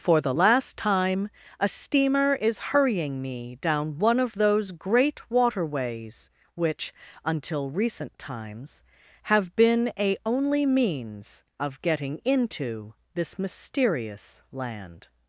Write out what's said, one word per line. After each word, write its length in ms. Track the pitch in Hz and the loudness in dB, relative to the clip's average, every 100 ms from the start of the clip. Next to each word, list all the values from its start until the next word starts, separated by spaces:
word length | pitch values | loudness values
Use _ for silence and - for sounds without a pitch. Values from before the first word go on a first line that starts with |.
For 180 | - 160 | 6 4
the 140 | 143 | 4
last 460 | 131 190 254 - - | 4 4 4 0 -4
time 520 | 214 190 185 190 208 _ - - | 0 2 2 0 -4 _ -20 -4
a 80 | 202 | 0
steamer 680 | - - 277 269 277 277 277 | 0 2 2 4 2 2 2
is 360 | 220 220 - | 0 -2 0
hurrying 500 | 285 269 196 147 135 | 2 2 2 -2 -4
me 360 | 131 127 120 127 | -4 -6 -8 -4
down 400 | 170 151 156 147 | 0 0 -2 0
one 180 | 214 240 | 2 2
of 180 | 247 196 | 0 2
those 360 | 208 208 196 | 2 2 -2
great 580 | 170 185 233 294 - - | -8 0 2 2 -2 -2
waterways 1000 | 240 240 202 160 143 123 117 113 107 - _ _ - | 2 2 0 -2 -2 -4 -6 -10 -12 -14 _ _ -2
which, 380 | 165 156 - _ - - 156 | -2 -2 -8 _ -20 -8 -4
until 440 | 160 - 151 139 | -2 -2 -2 -2
recent 480 | 151 226 - 135 - | -2 0 -2 -6 -10
times, 680 | - 120 110 107 139 - _ _ _ _ | -10 -8 -8 -10 -12 -14 _ _ _ _
have 300 | - 214 180 - | 2 2 2 4
been 340 | 226 233 240 - | 4 4 0 0
a 160 | 202 190 226 | 0 0 -2
only 400 | 254 277 285 285 | 0 0 2 2
means 760 | 262 233 143 113 104 - - _ _ | 2 2 0 -6 -10 -12 -16 _ _
of 220 | 143 131 | -6 -2
getting 400 | 175 156 139 143 | -2 0 -2 -4
into 680 | 247 269 240 - 127 110 104 - _ | 0 2 0 -2 -4 -4 -10 -18 _
this 240 | 170 165 - | -4 -4 -2
mysterious 1040 | 190 - - - 247 147 110 104 - - _ | -4 -4 -4 0 2 0 -4 -8 -10 -10 _
land. 560 | 131 127 110 92 85 - _ | -6 -6 -6 -12 -16 -20 _